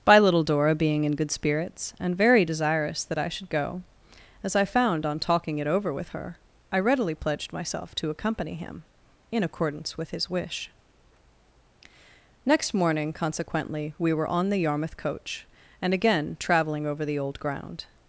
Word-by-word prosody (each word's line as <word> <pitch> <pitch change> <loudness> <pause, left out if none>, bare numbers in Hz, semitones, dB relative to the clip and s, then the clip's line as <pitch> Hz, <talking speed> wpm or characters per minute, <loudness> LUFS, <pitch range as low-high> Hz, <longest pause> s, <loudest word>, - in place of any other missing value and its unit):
By 210 - +11
little 185 -5 +6
Dora 150 0 +3
being 155 -1 +2
in 150 0 +1
good 150 0 -2
spirits, 155 +3 -2
and 180 0 -1
very 220 +2 +8
desirous 155 -1 0
that 165 - -6
I 150 +3 -1
should 185 +2 -8
go 160 +4 -2 0.6
as 195 +1 -3
I 200 0 +5
found 200 -7 +2
on 150 0 -2
talking 165 -1 0
it 145 - -3
over 185 +1 +1
with 155 +6 -7
her 170 - -10 0.3
I 190 - +3
readily 230 - +2
pledged 150 -1 -4
myself 180 -2 -6
to 160 - -2
accompany 175 +1 -4
him 165 -1 -11 0.5
in 230 -2 0
accordance 160 -2 -4
with 160 -2 -7
his - - -2
wish. 180 0 -4 1.7
Next 295 0 +3
morning, 160 -6 +1
consequently, 155 -1 -4
we 165 -2 +2
were 155 -1 0
on 175 +2 +1
the 205 -1 +1
Yarmouth 155 -1 -1
coach, - - -6 0.3
and 185 0 +1
again 185 -6 +2
travelling 155 -3 +2
over 150 +1 -3
the 150 -1 -2
old 140 0 -4
ground. 140 -2 -6
160 Hz, 170 wpm, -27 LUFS, 150-180 Hz, 1.7 s, By